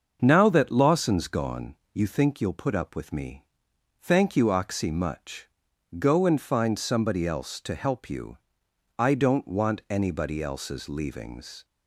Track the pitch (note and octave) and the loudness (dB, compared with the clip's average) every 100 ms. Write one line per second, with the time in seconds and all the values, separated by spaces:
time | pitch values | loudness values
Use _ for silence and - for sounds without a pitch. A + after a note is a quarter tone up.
0 | _ _ B2 E3 G#3+ E3 B2+ A#2+ C#3 E3+ | _ _ 6 6 6 4 2 4 4 4
1 | - F#2+ - E2+ C2+ B1 A#1+ - _ - | 2 0 0 -4 -4 -6 -10 -14 _ -4
2 | G#2 - C#3+ C#3 G2+ - C#3 G2+ D#2+ - | -2 2 0 0 -4 -2 -4 -4 -4 -8
3 | - D2+ C2 C2+ _ _ _ _ _ _ | -8 -8 -8 -14 _ _ _ _ _ _
4 | - F3+ G3 - A2 F#2 F#2 - F#2 D#2+ | 0 2 4 2 2 2 -2 -6 -4 -2
5 | F2+ - - - - _ _ _ _ F2 | -4 -6 -16 -18 -20 _ _ _ _ -2
6 | C#3 E3 F#3 D3+ - B2 A2+ G#2+ - A#2+ | 2 4 4 0 0 0 0 -2 -2 0
7 | A2 F#2 E2+ D2+ C#2 - - - C#3 B2+ | 0 0 -2 -4 -8 -12 -8 -4 -4 -6
8 | - C2 A1 A#1+ _ _ _ _ _ - | -8 -10 -10 -16 _ _ _ _ _ -2
9 | B2 C#3 C3 C3+ - F#2 A2 G#2+ _ G2+ | 0 4 2 2 0 -2 0 -2 _ 0
10 | F#2+ D#2 D2+ D#2 D2 C#2 - C2+ - D2 | 0 -2 -4 -4 -4 -6 -8 -10 -8 -6
11 | C#2+ B1 A1+ A#1+ - - _ _ | -6 -8 -12 -14 -16 -20 _ _